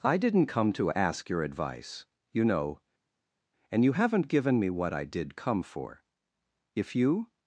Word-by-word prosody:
"I 175 - +4
didn't 195 - +4
come 110 -4 +1
to - - 0
ask - - -1
your 85 -3 -1
advice, 70 -4 -7 0.3
you 115 - +1
know. 75 -10 0 0.9
And 115 +3 +4
you 135 - +6
haven't 210 - +2
given 140 -5 +3
me 100 -3 +1
what 90 -2 -3
I 75 -1 -4
did 70 -1 -7
come - - -2
for. - - -12 0.7
If - - -4
you 155 - +2
115 Hz, 170 wpm, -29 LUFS, -, 0.9 s, you